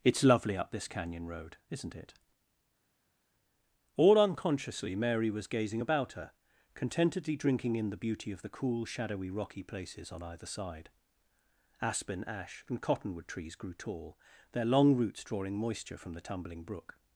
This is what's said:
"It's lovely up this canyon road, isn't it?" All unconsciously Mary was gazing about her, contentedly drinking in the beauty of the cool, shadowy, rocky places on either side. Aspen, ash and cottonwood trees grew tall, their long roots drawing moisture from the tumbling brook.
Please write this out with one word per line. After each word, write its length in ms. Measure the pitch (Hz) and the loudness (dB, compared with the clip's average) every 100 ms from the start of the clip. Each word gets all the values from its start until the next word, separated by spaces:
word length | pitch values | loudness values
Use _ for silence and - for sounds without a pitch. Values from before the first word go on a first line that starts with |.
"It's 200 | 131 - | 4 8
lovely 340 | 135 120 107 95 | 8 8 4 -2
up 140 | - | -2
this 160 | 104 - | -6 -6
canyon 400 | 104 85 85 85 | -6 -4 -6 -6
road, 300 | 82 80 - _ | -8 -10 -16 _
isn't 260 | 147 87 | -8 -8
it?" 200 | - - - _ _ _ _ _ _ _ _ _ _ _ _ _ _ _ _ _ - | -10 -14 -20 _ _ _ _ _ _ _ _ _ _ _ _ _ _ _ _ _ 6
All 220 | 175 214 | 10 10
unconsciously 760 | 208 170 180 143 - - - | 8 4 0 0 -2 -6 -4
Mary 360 | 95 120 113 113 | 0 2 2 2
was 160 | 104 98 | -2 -2
gazing 340 | 117 107 113 | -2 0 -2
about 340 | 117 151 127 | 0 0 -2
her, 200 | - 80 _ _ _ _ | -8 -14 _ _ _ _
contentedly 640 | - 127 - 170 185 156 147 | -6 -2 2 2 2 -4 0
drinking 400 | 143 127 120 113 | 2 2 2 0
in 140 | 107 | 0
the 60 | 98 | -2
beauty 360 | 113 107 104 | -4 -4 -6
of 80 | 95 | -8
the 80 | 104 | -10
cool, 360 | - 131 117 | -4 -2 -2
shadowy, 460 | 113 - 113 101 92 | -4 -6 -4 -4 -4
rocky 320 | 98 101 101 | -4 -6 -8
places 480 | - 98 90 - 87 | -10 -10 -10 -12 -12
on 120 | 87 | -10
either 240 | 85 85 85 | -10 -12 -10
side. 440 | - 95 80 - _ _ _ _ _ _ _ _ _ | -8 -8 -8 -14 _ _ _ _ _ _ _ _ _
Aspen, 440 | 113 - - 92 | -4 -4 -6 -6
ash 400 | - 107 87 - - | -6 -8 -10 -14 -8
and 140 | 120 | -4
cottonwood 480 | - 143 104 87 - | 0 0 0 -8 -8
trees 260 | - 80 | -10 -10
grew 180 | - 92 | -10 -12
tall, 460 | 87 - 87 80 - - - _ | -8 -8 -8 -10 -16 -20 -20 _
their 140 | 123 | -2
long 320 | 117 135 143 127 | 4 6 8 6
roots 260 | 110 - | 2 -2
drawing 360 | - 107 98 101 | -6 -4 -2 -2
moisture 400 | 117 107 - 87 | -2 -4 -8 -12
from 160 | 92 | -10
the 80 | 82 | -10
tumbling 420 | - 95 87 85 | -6 -6 -6 -10
brook. 360 | 85 92 - - _ | -10 -10 -12 -20 _